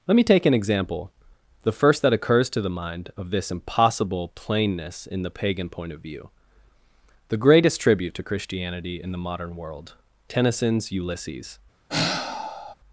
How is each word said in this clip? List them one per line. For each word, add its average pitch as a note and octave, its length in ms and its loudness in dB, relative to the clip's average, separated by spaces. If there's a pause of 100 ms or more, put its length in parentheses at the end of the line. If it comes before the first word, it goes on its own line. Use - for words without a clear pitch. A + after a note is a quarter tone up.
Let F#3+ 80 4
me A#3+ 80 6
take F#3+ 240 6
an C#3 60 6
example, G2 580 -2 (500)
the A2 100 0
first - 300 4
that B2+ 120 4
occurs A#2+ 380 2
to A#2 100 -2
the F#2+ 100 -2
mind, F2 440 -8
of F2+ 140 -10
this F#2+ 220 -4
impossible F#2 840 0
plainness G2 760 -4
in F#2 140 -6
the F2+ 80 -4
pagan F#2 400 -4
point E2+ 240 -10
of D2 80 -16
view. D2+ 280 -12 (1000)
The A2+ 80 0
greatest D3+ 420 6
tribute F2+ 360 2
to F2+ 80 -8
Christianity F2+ 760 -6
in F#2 100 -8
the F#2 60 -6
modern F2 380 -8
world D#2+ 380 -12 (340)
Tennyson's A#2 640 0
"Ulysses." F2 680 -8 (1300)